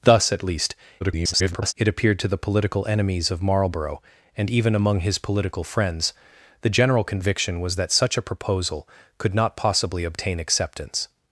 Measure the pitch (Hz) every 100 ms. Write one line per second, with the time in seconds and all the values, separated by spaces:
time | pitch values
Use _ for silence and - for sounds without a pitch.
0 | - 113 - 98 92 82 - - - _
1 | 92 82 85 - 95 87 107 - 107 -
2 | 110 101 101 95 - 104 101 101 95 107
3 | 98 92 80 87 98 98 95 82 76 73
4 | - _ _ - 104 120 113 107 104 101
5 | 92 95 - 101 95 - - - 98 82
6 | - - - - - _ 117 101 127 123
7 | 101 98 92 95 - 87 90 92 87 -
8 | 127 - - 95 - 95 90 76 - -
9 | - _ 107 101 113 - 107 95 90 90
10 | 85 80 101 85 82 - 85 - 76 -
11 | - _ _